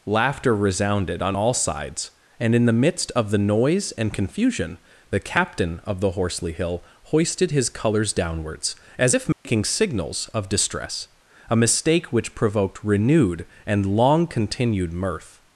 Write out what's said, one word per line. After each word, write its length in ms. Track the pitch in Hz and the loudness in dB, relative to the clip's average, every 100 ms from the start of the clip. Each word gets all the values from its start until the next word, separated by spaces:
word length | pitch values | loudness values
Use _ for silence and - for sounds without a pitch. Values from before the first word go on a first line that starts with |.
Laughter 500 | - 107 127 139 135 | 0 0 0 0 0
resounded 640 | 104 101 92 101 104 87 87 | 2 2 2 0 0 0 -2
on 160 | 90 | -2
all 180 | 98 110 | 0 0
sides; 600 | 127 - 73 71 - - _ _ _ | 0 -4 -4 -8 -10 -12 _ _ _
and 160 | 117 | 2
in 120 | 120 120 | 4 4
the 140 | 113 | 4
midst 300 | 143 180 - 123 | 2 0 -4 -2
of 140 | 104 | 0
the 80 | 104 | 0
noise 520 | 101 107 131 185 196 | 2 2 2 0 -4
and 220 | - 110 | -4 -4
confusion, 680 | 110 95 - 254 - 85 85 _ - _ | -2 -4 0 0 0 -8 -8 _ -20 _
the 80 | 101 | -4
captain 640 | - 175 185 - 90 85 | 0 -2 -2 -2 -2 -2
of 180 | - 92 | -6 -2
the 120 | 98 | -2
Horsley 420 | 95 90 - 87 | 0 -4 -4 -6
Hill 320 | 82 87 87 - _ | -4 -4 -4 -10 _
hoisted 460 | - 156 165 - 185 | -2 0 0 0 0
his 180 | 147 113 | 0 -2
colours 440 | - 113 107 107 | -2 0 2 0
downwards, 640 | - 87 82 78 80 - - - - | -2 -4 -4 -8 -8 -8 -10 -16 0
as 200 | 165 | 2
if 120 | 254 - | 2 0
making 380 | - - 110 | -4 0 0
signals 640 | 104 - 214 113 73 - - | 0 0 0 0 -4 -8 -6
of 160 | 110 98 | -6 -2
distress, 580 | 104 - 73 58 - - _ _ - - | -2 -2 -6 -8 -10 -12 _ _ -20 -2
a 80 | 117 | 2
mistake 560 | 113 - 160 170 - | 4 2 2 2 2
which 220 | 117 110 | -2 -2
provoked 500 | - 113 104 95 - | -2 0 0 -2 -2
renewed 640 | 104 101 113 165 101 85 87 - | 0 2 4 4 4 0 -10 -12
and 320 | - 101 98 104 | -2 0 2 4
long 300 | 127 160 170 | 4 4 2
continued 680 | - 101 - 120 101 87 | -2 -4 -2 0 0 -2
mirth. 480 | 85 95 80 - - _ | -4 -6 -6 -12 -20 _